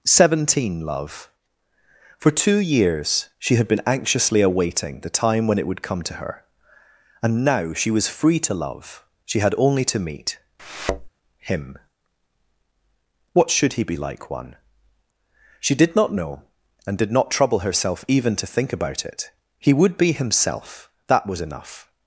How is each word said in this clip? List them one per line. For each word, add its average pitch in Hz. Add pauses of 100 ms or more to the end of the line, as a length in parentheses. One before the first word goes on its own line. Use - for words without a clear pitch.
Seventeen 147
Love! 76 (880)
For -
two 202
years 107 (100)
she -
had 113
been -
anxiously 120
awaiting 87
the 85
time 113
when 104
it -
would 90
come 90
to 85
her, - (800)
and 117
now 104
she -
was 110
free 160
to -
love, - (220)
she -
had 101
only 135
to -
meet, 80 (1000)
him! 71 (1600)
What -
should 139
he 117
be 85
like 71
one 64 (1040)
She -
did 165
not 220
know, 76 (440)
and 101
did 107
not 127
trouble 120
herself 90
even 120
to -
think -
about 73
it. - (280)
He 143
would 175
be 170
himself, - (200)
that 127
was 92
enough. - (160)